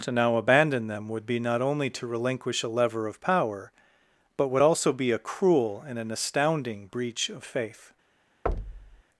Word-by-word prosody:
To 135 - -5
now 120 -1 +3
abandon 130 +1 +5
them 105 0 -8
would 110 -1 -7
be 120 -1 -1
not 120 0 0
only 140 0 0
to 125 - -7
relinquish 125 +1 -2
a - - -3
lever 115 -1 0
of 105 - -9
power, 145 - 0 0.6
but 140 - +1
would 135 +1 +3
also 155 -1 +5
be 130 -2 0
a 110 - 0
cruel 115 - +1
and 120 -4 -8
an 115 0 -7
astounding 125 -4 -1
breach 120 +2 -3
of - - -14
faith. - - -7
120 Hz, 170 wpm, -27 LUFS, 110-135 Hz, 0.6 s, abandon